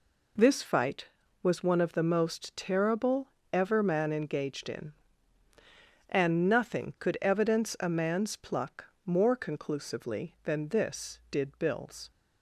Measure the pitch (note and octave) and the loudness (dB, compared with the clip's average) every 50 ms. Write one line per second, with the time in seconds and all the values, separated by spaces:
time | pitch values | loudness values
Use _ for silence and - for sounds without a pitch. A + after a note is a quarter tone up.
0 | _ _ _ _ _ _ _ G#3 G#3+ C4+ C#4 - - - - C#3+ A#2+ C#3 - - | _ _ _ _ _ _ _ 6 6 6 6 4 -2 0 0 2 2 0 -4 -8
1 | - - _ _ _ _ _ _ - F#3 E3+ - - F3+ F3+ E3+ F3 E3 - E3+ | -14 -20 _ _ _ _ _ _ 0 0 0 2 2 2 4 4 2 2 0 0
2 | D#3+ E3 E3+ E3+ E3 E3 - - - - _ - - - F#3 F#3+ G3+ G#3+ A3+ A3 | 0 2 2 2 2 0 -2 -10 -12 -14 _ -12 -6 -2 0 2 2 2 0 0
3 | - B3+ C4 C#4 C4+ _ _ _ _ _ - F3+ F#3+ G3 A3 A3 G#3 F#3+ D#3+ D#3 | 0 0 0 0 -4 _ _ _ _ _ 0 0 0 2 2 2 2 2 2 2
4 | D#3 D3+ D#3 D3+ D3+ D3 - C#3+ C#3 C#3 - - - - - - - D3+ - _ | 0 0 -2 -2 -2 -2 -2 -2 -2 -4 -6 -8 -8 -8 -8 -8 -10 -14 -16 _
5 | _ _ _ _ _ _ _ _ _ _ _ - _ - - - - _ _ _ | _ _ _ _ _ _ _ _ _ _ _ -20 _ -20 -20 -20 -20 _ _ _
6 | _ - - G3 F3+ E3+ E3 E3+ F3 F#3 A3 B3 A3 - - C3 - - - _ | _ -2 0 2 2 4 4 2 4 4 4 2 2 0 -4 -6 -6 -6 -12 _
7 | - F#3 - - - G3 G3 G3+ G#3+ A3 A3 A3+ A3+ - - - F#3 F3 E3 E3 | -4 -4 -2 0 0 0 2 2 2 2 2 2 0 -2 -4 -4 -2 -2 0 0
8 | D#3+ D#3+ E3 F#3 A3 G#3 - - - - F3 C3+ B2 D3+ _ - - _ _ _ | 0 0 0 -2 -2 -4 -6 -12 -8 -4 -4 -4 -4 -4 _ -20 -20 _ _ _
9 | _ F3+ F3 F3 G3+ A#3+ B3 B3 - - D3+ - - - D3+ C#3+ - - - A#2+ | _ 0 2 4 4 4 2 0 -4 -8 -8 -6 -4 -6 -6 -6 -4 -8 -10 -8
10 | - B2+ G#2+ G2+ D3+ E3 _ _ _ - D3+ D3+ D3+ D3+ A3 A3 D#3 - - - | -6 -6 -6 -6 -6 -8 _ _ _ -4 -4 -2 -2 -2 0 0 0 -2 -4 -10
11 | - - - - _ _ - D3 C#3 C#3 - _ E3+ D#3 A#2+ - - - - - | -14 -14 -16 -18 _ _ -4 -4 -4 -4 -4 _ -2 -2 -2 -2 -8 -14 -14 -16
12 | - - _ _ _ _ _ _ | -16 -18 _ _ _ _ _ _